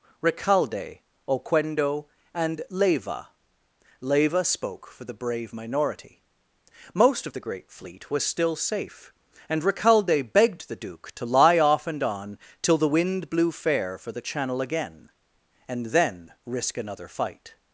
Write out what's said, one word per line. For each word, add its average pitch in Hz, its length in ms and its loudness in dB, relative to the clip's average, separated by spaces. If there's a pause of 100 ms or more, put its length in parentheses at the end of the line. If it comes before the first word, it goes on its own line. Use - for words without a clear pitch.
(180)
Recalde, 160 800 0 (280)
Oquendo, 151 800 0 (260)
and 160 360 -4
Leyva 156 580 -2 (720)
Leyva 147 420 2
spoke - 440 -6
for - 180 -18
the 117 80 -10
brave 117 400 -6
minority. 117 720 -6 (720)
Most 233 340 2
of 143 80 -10
the 127 80 -8
great 98 300 -8
fleet - 400 -14
was 143 140 -2
still 165 300 0
safe, - 580 -8 (360)
and 160 140 -2
Recalde 190 580 4
begged 185 480 2
the 117 60 -6
Duke 92 380 -12
to - 120 -8
lie 139 320 8
off 151 300 4
and 151 160 -4
on 101 340 -4 (240)
till 165 160 4
the 151 120 2
wind 170 420 0
blew 165 220 0
fair 104 460 -2
for - 140 -10
the 117 120 -10
Channel 131 380 -4
again, 123 500 -6 (580)
and 123 180 -4
then 110 460 0 (120)
risk 123 320 -6
another 101 300 -8
fight. - 480 -8 (180)